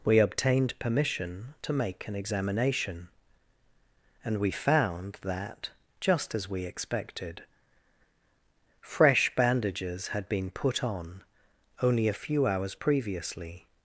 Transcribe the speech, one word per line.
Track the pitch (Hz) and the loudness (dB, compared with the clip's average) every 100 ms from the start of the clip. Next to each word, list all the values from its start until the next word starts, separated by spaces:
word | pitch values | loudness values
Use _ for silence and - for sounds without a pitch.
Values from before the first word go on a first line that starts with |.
We | - 110 | 6 6
obtained | 101 - 131 131 131 - | 6 2 2 4 2 0
permission | 120 120 143 - 87 92 120 - | 0 0 0 -4 -8 -8 -14 -12
to | - | -6
make | 143 107 - - | -4 -4 -6 -8
an | |
examination, | 101 98 101 98 101 131 135 - 85 87 _ _ _ _ _ _ _ _ _ _ _ | -6 -2 -2 0 2 0 0 -6 -8 -14 _ _ _ _ _ _ _ _ _ _ _
and | 117 107 | -4 0
we | 101 | 0
found | - - 156 107 87 98 - | 0 2 4 2 -2 -8 -8
that, | 95 92 101 - - _ _ _ | -6 -4 -6 -10 -14 _ _ _
just | - 165 - | 0 0 0
as | 107 95 | -6 -4
we | 95 | -6
expected, | 90 - - 113 - - 87 82 - _ _ _ _ _ _ _ _ _ _ _ _ _ | -6 -8 -6 -6 -6 -10 -10 -12 -18 _ _ _ _ _ _ _ _ _ _ _ _ _
fresh | - - 151 131 - - | -16 6 6 6 2 2
bandages | 123 127 107 90 92 90 - | 4 4 0 -4 -6 -6 -4
had | 104 95 | -6 -2
been | 101 95 | -2 -2
put | - 135 - | -2 -2 0
on | 120 95 82 92 _ _ _ _ _ - | -2 -4 -8 -12 _ _ _ _ _ -2
only | 123 120 110 | 2 4 2
a | |
few | 98 - 147 127 | 0 -2 0 2
hours | 95 95 | 0 -2
previously." | - - 143 107 90 - - 85 87 _ _ | -2 0 0 0 -6 -6 -10 -12 -14 _ _